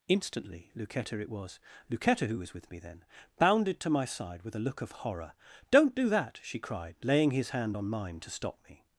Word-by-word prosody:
Instantly 100 - -1
Lucetta 115 0 -5
it 105 - -7
was 100 -5 -10 0.3
Lucetta 235 - +2
who 110 +1 -3
was 90 - -10
with 90 - -15
me 85 - -12
then 85 0 -17 0.3
bounded 190 +2 +5
to 170 - -3
my 140 -4 +3
side 90 -7 -8
with 115 - -10
a - - -4
look 135 +4 -4
of - - -7
horror. - - -7 0.4
"Don't 275 -1 +8
do 255 -2 +3
that!" 215 -1 +1
she - - -7
cried, 85 0 -8
laying 145 +4 +5
his 130 -1 -1
hand 115 -5 -2
on 100 -1 -4
mine 100 -7 -5
to - - -12
stop - - -6
me. - - -23
115 Hz, 215 wpm, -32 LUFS, -, 0.4 s, Don't